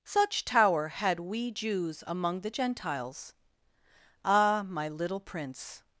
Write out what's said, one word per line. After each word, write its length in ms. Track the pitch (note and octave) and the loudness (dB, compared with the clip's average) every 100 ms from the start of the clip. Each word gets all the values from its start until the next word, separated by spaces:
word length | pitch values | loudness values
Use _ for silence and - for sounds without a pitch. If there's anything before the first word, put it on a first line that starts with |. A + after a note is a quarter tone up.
Such 420 | - G4+ G#4 - | 0 2 2 0
tower 440 | - A#3+ G#3 D#3+ D#3 | 2 6 6 4 -2
had 300 | - G3+ E3+ | 0 0 0
we 320 | E3+ A3+ A#3+ | -2 -4 -4
Jews 520 | G#3 A3 G3 E3+ D#3 - | -4 -2 0 -2 -4 -6
among 340 | F3+ F3 F#3 | -2 0 -2
the 100 | G#3 | -6
Gentiles. 840 | A#3+ B3+ B3 F#3 C#3 B2 D3+ - _ _ _ _ _ _ _ _ _ | -2 -2 -2 -4 -4 -6 -10 -18 _ _ _ _ _ _ _ _ _
Ah, 380 | - G#3 G#3 G#3+ F#3+ | 4 6 6 4 -2
my 220 | E3+ D3+ | -4 -4
little 300 | D#3 F3 F#3+ | -2 -2 -2
Prince! 640 | G3 F3 C#3 C3 - - _ _ | -6 -6 -6 -8 -14 -16 _ _